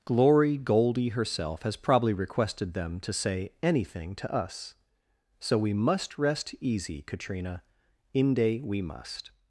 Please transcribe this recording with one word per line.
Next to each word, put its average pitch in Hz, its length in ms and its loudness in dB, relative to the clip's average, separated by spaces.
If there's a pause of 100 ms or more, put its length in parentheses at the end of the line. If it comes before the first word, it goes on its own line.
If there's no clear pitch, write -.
Glory 147 520 6
Goldie 120 520 4
herself 92 540 -4
has 107 120 -2
probably 120 380 4
requested 95 600 -2
them 87 280 -4
to 107 120 -6
say 95 380 -4 (100)
anything 98 540 -2
to - 180 -8
us. - 420 -6 (640)
So - 180 0
we 107 160 2
must 131 440 -2
rest 147 440 -2
easy, 90 400 -4
Katrina, 90 640 -8 (500)
inde 123 500 2
we 101 180 -2
must." - 500 -10 (180)